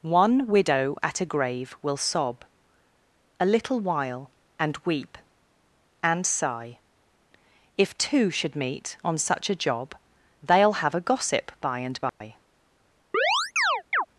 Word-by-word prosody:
One 195 +11 +4
widow 150 -10 +3
at - - -1
a 185 - -1
grave 130 -5 -3
will 140 -1 -2
sob 120 -2 -1 0.9
A 180 - +1
little 230 +5 +1
while, 140 -8 -3 0.3
and 155 -3 -1
weep, 160 -6 -3 0.8
and 170 +2 +1
sigh! 120 -9 -1 1.0
If 195 -1 +2
two 245 -10 +2
should 160 -2 -2
meet 135 -2 -5
on 170 -2 -1
such 155 - 0
a 200 - -1
job, 130 -4 -3 0.5
They'll 195 +7 +5
have 150 +1 0
a 170 - 0
gossip 255 +8 0
by 125 - -3
and 125 0 -7
by. 110 -4 -7
155 Hz, 125 wpm, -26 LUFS, 130-185 Hz, 1.0 s, They'll